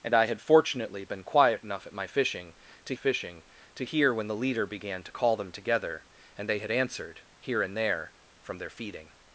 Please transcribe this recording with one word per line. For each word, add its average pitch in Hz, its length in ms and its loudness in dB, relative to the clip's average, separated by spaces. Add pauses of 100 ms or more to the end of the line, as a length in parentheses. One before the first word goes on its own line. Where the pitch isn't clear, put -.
And 117 100 0
I 113 120 8
had 110 160 -4
fortunately 120 640 4
been 95 180 -8
quiet 127 400 4
enough 101 220 -8
at - 80 -14
my 98 140 -6
fishing 90 480 -2 (300)
to 131 100 -4
fishing 90 480 -2 (300)
to 131 100 -6
hear 143 280 2
when 107 140 -2
the 107 80 -2
leader 113 320 0
began 95 380 -8
to - 60 -14
call 117 260 2
them 98 140 -8
together 98 540 -4 (320)
and 104 120 -4
they 107 100 0
had 104 120 -6
answered, 117 500 -4 (180)
here 117 240 -2
and 95 140 -4
there, 98 360 -2 (260)
from 92 200 -10
their 87 100 -8
feeding. 85 420 -10 (240)